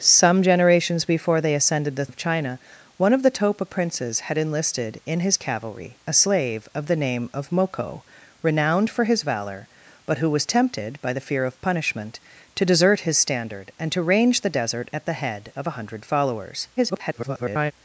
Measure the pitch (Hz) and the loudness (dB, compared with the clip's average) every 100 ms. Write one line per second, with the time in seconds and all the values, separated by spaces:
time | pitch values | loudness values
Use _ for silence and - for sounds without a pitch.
0 | - - 175 185 185 180 175 175 - 170 | 6 6 6 6 6 6 6 6 4 -2
1 | - 165 - 160 156 147 - 151 147 135 | 0 0 2 2 2 2 2 0 -2 -4
2 | 139 - 170 165 135 127 - - - _ | -8 -6 -4 -2 -4 -8 -14 -20 -20 _
3 | 190 262 262 - 208 202 185 - 170 - | 2 4 4 2 0 0 -4 -2 -4 -4
4 | 120 113 - 156 156 151 156 - 113 117 | -4 -6 -4 -2 -2 -2 -4 -4 -6 -6
5 | - 165 190 180 - 113 110 107 95 - | -6 -2 0 -2 -2 -4 -6 -12 -16 -12
6 | - - 196 196 127 110 - 151 147 165 | -2 0 2 2 0 -4 -6 -8 -2 0
7 | 135 123 120 139 139 175 190 - 110 - | 0 -2 -4 -8 -2 0 0 -2 -8 -10
8 | _ - - _ 160 156 151 175 220 - | _ -20 -20 _ 0 2 2 2 0 0
9 | 220 226 147 110 101 98 113 _ - - | 0 0 0 -4 -4 -10 -14 _ -20 -16
10 | - 147 156 147 - 240 254 - 107 139 | -4 0 2 0 2 2 2 -2 -8 -6
11 | 127 127 - 135 127 - 185 170 - 110 | -4 -4 -4 -2 -2 -2 -2 -2 -2 -6
12 | 107 - - - - - 180 170 185 208 | -10 -14 -20 -20 -14 -2 2 6 6 4
13 | 170 151 - 127 113 101 95 - 160 180 | 0 0 0 -2 -4 -10 -16 -8 -4 -2
14 | 165 202 240 233 196 143 117 117 120 156 | 2 4 4 2 -2 -2 -2 -4 -6 -6
15 | - 143 131 104 101 - 143 123 107 110 | -6 -4 -4 -6 -10 -8 -8 -8 -10 -12
16 | - 147 139 113 87 - - - 233 190 | -2 0 0 -2 -8 -10 -8 -2 -2 -2
17 | - - 127 135 - 196 151 - | -6 -6 -6 -4 -4 -2 -2 -4